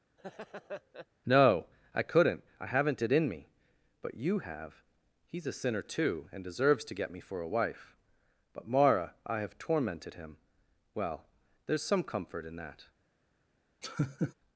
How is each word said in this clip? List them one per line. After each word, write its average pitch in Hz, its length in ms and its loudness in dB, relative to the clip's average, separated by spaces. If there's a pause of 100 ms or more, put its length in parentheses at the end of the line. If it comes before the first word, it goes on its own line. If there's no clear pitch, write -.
(1200)
No, 123 400 8 (260)
I 113 120 -2
couldn't; 131 400 4 (160)
I - 80 -10
haven't 135 340 0
it 113 120 2
in 151 160 4
me; 80 200 -8 (520)
but - 140 -8
you 165 240 -2
have. 80 440 -10 (420)
He's 170 220 -10
a 120 60 -4
sinner, 113 300 -2
too, 95 500 -2
and 95 100 -10
deserves 120 420 2
to 101 100 -10
get 92 180 -6
me 90 80 -12
for 92 200 -8
a 82 80 -6
wife. 101 460 -2 (580)
But, - 140 -12
Mara, 120 480 4 (100)
I 110 140 -4
have 104 180 -6
tormented 104 580 -2
him 80 240 -12 (560)
well 85 300 -4 (400)
there's 147 160 0
some 190 220 2
comfort 85 420 -6
in 80 120 -10
that." 78 280 -12 (1700)